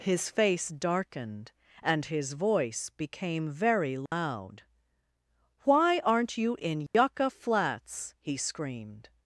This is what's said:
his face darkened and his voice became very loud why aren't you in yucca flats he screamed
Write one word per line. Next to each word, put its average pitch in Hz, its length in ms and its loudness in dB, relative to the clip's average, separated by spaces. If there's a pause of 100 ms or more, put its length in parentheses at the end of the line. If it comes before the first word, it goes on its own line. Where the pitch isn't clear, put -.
his 185 300 0
face 202 380 2
darkened 143 800 -2 (320)
and 156 220 2
his 143 280 -2
voice 156 560 0
became 160 600 -4
very 151 480 0
loud 131 640 -6 (960)
why 330 400 4
aren't 233 400 2
you 233 160 0
in 160 260 -2
yucca 262 480 2
flats - 880 -2
he 143 160 -4
screamed 113 760 -8 (160)